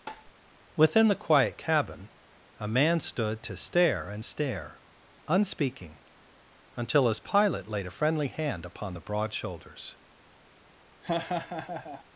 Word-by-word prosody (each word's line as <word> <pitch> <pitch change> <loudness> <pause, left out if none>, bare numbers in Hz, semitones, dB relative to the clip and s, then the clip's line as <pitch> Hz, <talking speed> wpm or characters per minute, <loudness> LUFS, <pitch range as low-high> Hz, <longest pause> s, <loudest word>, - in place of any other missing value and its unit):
Within 185 +9 +6
the 200 - +3
quiet 145 -5 +3
cabin 150 -10 -1 0.5
a 105 - -5
man 155 +8 +4
stood 110 -4 -2
to - - -6
stare 175 - +2
and 105 +2 -7
stare, 115 - -4 0.5
unspeaking, 135 - 0 0.8
until 120 +2 +3
his 110 - 0
pilot 205 - +2
laid 105 -3 -3
a 90 - -8
friendly 150 - 0
hand 140 - -4
upon 90 +1 -8
the 85 - -9
broad 105 +3 -3
shoulders. - - -7
130 Hz, 115 wpm, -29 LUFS, 105-155 Hz, 0.8 s, Within